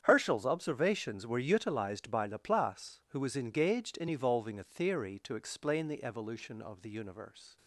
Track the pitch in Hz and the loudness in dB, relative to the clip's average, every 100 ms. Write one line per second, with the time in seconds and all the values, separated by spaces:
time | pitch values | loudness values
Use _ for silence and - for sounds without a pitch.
0 | - 190 - 120 123 180 - 127 180 202 | 10 8 6 2 2 0 -2 2 2 2
1 | - 101 113 120 135 214 - 135 101 104 | -4 -6 -2 -2 2 2 2 0 0 -4
2 | - 110 104 104 - 214 110 - - - | -2 -2 -2 -4 0 2 2 -4 -16 -18
3 | _ 139 135 135 120 113 165 240 220 - | _ -2 -2 -2 -2 2 2 2 -2 -6
4 | 165 147 127 120 110 104 - - 175 180 | -4 2 4 2 0 -8 -10 -2 0 0
5 | 98 98 - 110 - - 147 156 156 151 | -4 -8 -6 -6 -6 -4 0 0 -2 -4
6 | 127 113 110 117 - 110 110 98 110 107 | -6 -6 -6 -8 -10 -10 -10 -12 -8 -8
7 | 101 90 107 - - - | -8 -10 -14 -16 -20 -20